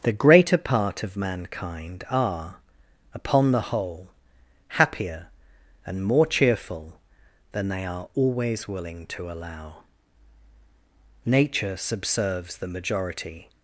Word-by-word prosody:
The 120 - +3
greater 170 - +8
part 115 - -1
of 100 -3 -7
mankind 90 -2 -7
are, 110 -11 -2 0.6
upon 135 -1 +3
the 125 - +3
whole, 90 -3 -5 0.6
happier 85 -1 +1 0.6
and 95 +1 -6
more 130 +11 +5
cheerful 110 - 0 0.5
than 100 -1 -3
they 95 -1 -4
are 90 0 -7
always 125 -4 0
willing 85 -4 -9
to 90 - -8
allow. 80 -2 -12 1.4
Nature 130 -6 +2
subserves 95 -2 -2
the - - -8
majority. 90 -2 -6
95 Hz, 105 wpm, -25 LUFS, 90-120 Hz, 1.4 s, greater